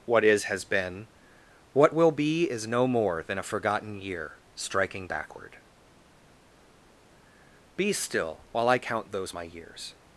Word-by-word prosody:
"What 115 -2 +4
is 105 -1 +6
has 95 -2 -3
been. 95 +2 -2 0.6
What 150 +2 +7
will 165 0 +6
be 155 +3 +1
is 110 -2 -5
no 120 +2 +2
more 110 -9 +1
than - - -5
a - - -6
forgotten 105 -2 -2
year 95 -2 -9 0.2
striking 95 -1 -2
backward. - - -9 2.2
Be 195 +3 +1
still 80 - -2
while 115 +1 +1
I 125 0 +6
count 115 -3 -5
those 95 -1 -6
my 85 -1 -9
years." 85 0 -14
110 Hz, 140 wpm, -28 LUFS, 95-125 Hz, 2.2 s, What